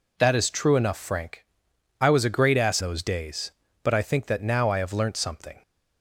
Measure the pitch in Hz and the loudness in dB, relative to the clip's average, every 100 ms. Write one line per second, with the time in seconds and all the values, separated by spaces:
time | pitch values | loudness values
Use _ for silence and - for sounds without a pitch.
0 | _ _ 123 127 - - 151 139 113 87 | _ _ 2 2 -2 0 2 4 2 -2
1 | - 90 82 - _ _ _ _ _ _ | -6 -6 -6 -16 _ _ _ _ _ _
2 | 135 151 117 104 135 131 113 - 90 85 | 2 4 2 2 2 4 2 0 -4 -4
3 | 82 87 78 - - _ _ _ - 107 | -4 -4 -6 -10 -12 _ _ _ 0 0
4 | - 143 - 104 107 120 117 98 92 101 | 0 -4 -2 -4 0 0 0 0 -2 -2
5 | 110 - - 85 - - _ _ _ _ | -2 -2 -6 -8 -14 -16 _ _ _ _